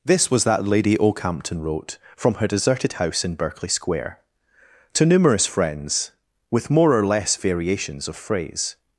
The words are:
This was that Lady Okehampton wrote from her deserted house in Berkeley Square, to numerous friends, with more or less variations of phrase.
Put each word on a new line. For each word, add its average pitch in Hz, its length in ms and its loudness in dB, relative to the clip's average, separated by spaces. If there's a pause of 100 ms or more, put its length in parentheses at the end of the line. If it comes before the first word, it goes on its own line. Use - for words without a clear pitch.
This 180 280 2
was 120 140 2
that 101 200 2
Lady 104 320 2
Okehampton 87 640 -2
wrote 78 360 -6 (180)
from 113 200 0
her 107 120 -2
deserted 123 460 0
house 85 320 -4
in 85 100 -6
Berkeley 82 340 -6
Square, - 500 -6 (760)
to 156 120 4
numerous 165 400 4
friends, 76 680 -4 (380)
with 117 200 -2
more 151 280 4
or 104 80 2
less 101 300 0
variations 87 720 -4
of 85 80 -12
phrase. - 600 -6 (220)